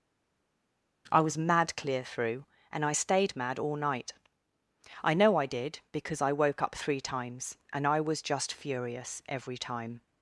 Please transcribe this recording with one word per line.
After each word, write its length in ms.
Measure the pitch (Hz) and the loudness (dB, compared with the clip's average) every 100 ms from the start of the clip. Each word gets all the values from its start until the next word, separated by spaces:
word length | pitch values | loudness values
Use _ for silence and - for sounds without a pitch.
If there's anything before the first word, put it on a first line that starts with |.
| _ _ _ _ _ _ _ _ _ _ - | _ _ _ _ _ _ _ _ _ _ 4
I 80 | 160 | 4
was 180 | 160 151 | 4 0
mad 380 | 160 170 165 - | 2 4 2 -2
clear 260 | 143 131 | -4 -4
through, 440 | 127 - 117 123 - _ _ | -4 -2 -2 -2 -10 _ _
and 120 | 151 | -2
I 100 | 151 | 0
stayed 440 | 147 - 190 196 131 | 0 2 4 4 0
mad 220 | 123 131 | -4 -2
all 180 | 147 147 | -2 0
night. 360 | 147 127 - - _ _ _ _ _ _ - - | -2 -2 -6 -18 _ _ _ _ _ _ -20 -2
I 120 | 156 | 0
know 220 | 160 214 175 | 6 6 6
I 100 | 139 | 2
did 340 | 120 135 - _ | -2 -6 -10 _
because 280 | 151 - 156 | -8 -6 0
I 120 | 139 | 2
woke 300 | 143 147 139 | 4 2 4
up 140 | 135 | -2
three 260 | - - 139 | -2 -2 -2
times 560 | - 131 123 123 - - _ | -4 -6 -6 -10 -12 -14 _
and 140 | 147 143 | 0 2
I 140 | 151 | 2
was 200 | 156 156 | 2 -2
just 320 | - 139 - | -2 -2 -2
furious 720 | - 147 127 123 120 123 - - | -6 -6 -4 -4 -8 -10 -14 -8
every 280 | 135 127 123 | -8 -6 -10
time. 440 | - 120 117 117 _ _ | -6 -6 -6 -12 _ _